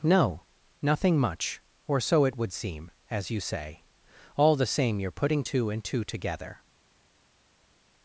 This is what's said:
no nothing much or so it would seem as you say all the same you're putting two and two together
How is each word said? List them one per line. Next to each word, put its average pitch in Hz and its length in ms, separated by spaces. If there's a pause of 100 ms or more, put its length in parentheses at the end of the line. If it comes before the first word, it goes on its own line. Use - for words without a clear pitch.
no 151 380 (400)
nothing 151 380
much - 420 (240)
or 139 140
so 147 260
it 131 100
would 117 160
seem 82 380 (220)
as 104 180
you 110 100
say 78 440 (520)
all 151 200
the 131 100
same 117 340
you're 95 120
putting 147 320
two 123 280
and 107 140
two 120 220
together 85 560 (1400)